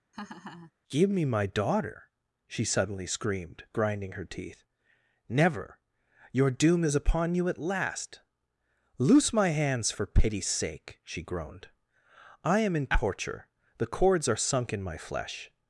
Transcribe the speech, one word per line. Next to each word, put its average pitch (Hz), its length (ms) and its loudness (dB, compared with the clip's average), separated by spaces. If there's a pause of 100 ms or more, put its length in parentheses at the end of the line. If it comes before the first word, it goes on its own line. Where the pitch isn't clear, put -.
(880)
"Give 180 220 2
me 185 140 0
my 110 240 0
daughter," 120 640 -2 (360)
she - 180 -6
suddenly 95 440 -2
screamed, 95 640 -6
grinding 104 400 -2
her 92 120 -10
teeth. - 400 -12 (640)
"Never! 139 520 0 (520)
Your 135 200 4
doom 170 320 4
is 147 100 0
upon 170 400 2
you 180 140 0
at 180 100 -2
last!" 165 640 -6 (800)
"Loose 226 340 6
my 202 160 4
hands 139 400 0
for - 160 -4
pity's 107 420 4
sake!" - 560 -6
she - 200 -10
groaned. - 460 -10 (760)
"I 190 160 2
am 196 160 0
in 143 100 0
torture. - 640 -2 (300)
The 117 100 -2
cords 185 400 2
are 113 80 2
sunk - 360 -2
in 101 100 -4
my 85 140 -8
flesh." - 540 -10 (200)